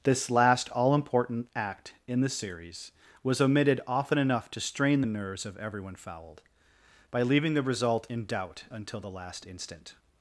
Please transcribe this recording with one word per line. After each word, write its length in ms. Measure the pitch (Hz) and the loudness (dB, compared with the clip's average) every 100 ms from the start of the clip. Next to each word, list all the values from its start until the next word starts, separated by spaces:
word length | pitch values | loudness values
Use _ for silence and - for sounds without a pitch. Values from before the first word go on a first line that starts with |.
This 280 | - 127 - | 4 2 2
last 380 | 120 123 123 - | 6 6 6 2
all 260 | 123 127 | 2 4
important 520 | 147 143 123 120 117 120 | 4 2 0 0 -4 -6
act 380 | 123 104 95 - _ - | -6 -6 -8 -18 _ -4
in 140 | 123 | 0
the 80 | 135 | 0
series 640 | - 104 85 85 - - _ - _ | -2 -8 -10 -14 -16 -18 _ -20 _
was 160 | 131 127 | -4 2
omitted 420 | 135 143 143 131 | 4 6 4 2
often 320 | - 127 143 147 | 0 -2 2 2
enough 320 | 135 120 - | 2 0 -2
to 80 | 113 | -8
strain 420 | - - 139 143 | -8 0 2 2
the 60 | |
nerves 400 | 123 107 98 95 | 0 -4 -6 -8
of 120 | 107 92 | -10 -10
everyone 380 | 107 101 95 | -10 -8 -10
fouled, 440 | 90 - 82 82 76 _ _ _ _ _ _ _ | -12 -14 -14 -16 -20 _ _ _ _ _ _ _
by 100 | 123 | -2
leaving 320 | 123 143 160 | 4 4 4
the 100 | 151 | 0
result 440 | 131 117 120 113 - | 0 0 0 0 -2
in 200 | 120 104 | -8 -4
doubt 380 | 110 92 - - | -6 -6 -12 -16
until 300 | 113 104 110 | -14 -10 -10
the 80 | 95 | -10
last 380 | 92 90 - 92 | -12 -12 -14 -14
instant. 480 | 90 - 82 - - _ _ | -14 -14 -14 -18 -20 _ _